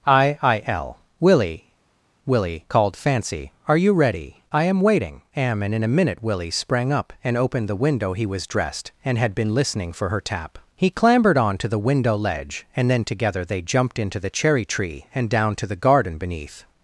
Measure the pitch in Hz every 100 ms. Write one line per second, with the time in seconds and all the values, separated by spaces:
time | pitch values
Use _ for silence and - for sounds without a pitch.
0 | - 135 139 147 135 107 - 90 67 -
1 | _ _ 170 170 90 80 _ _ _ _
2 | _ _ - 123 90 80 _ 120 101 -
3 | 147 127 - 82 67 _ - 156 196 190
4 | 135 90 69 - _ 151 175 190 202 196
5 | 87 67 _ - 127 107 101 110 110 147
6 | 165 90 110 95 85 - - 123 123 143
7 | - - 127 120 127 131 104 98 143 131
8 | 98 92 107 95 - 107 78 - - _
9 | 135 120 120 95 110 113 139 107 87 -
10 | 92 104 - 85 80 - _ _ 185 -
11 | 226 247 214 139 110 95 107 107 107 143
12 | 123 104 104 76 71 - - - 123 123
13 | 107 101 110 98 87 95 85 131 127 -
14 | 101 101 95 - 156 143 101 - 92 69
15 | - 135 117 117 107 104 104 95 127 139
16 | 95 78 90 85 71 - - _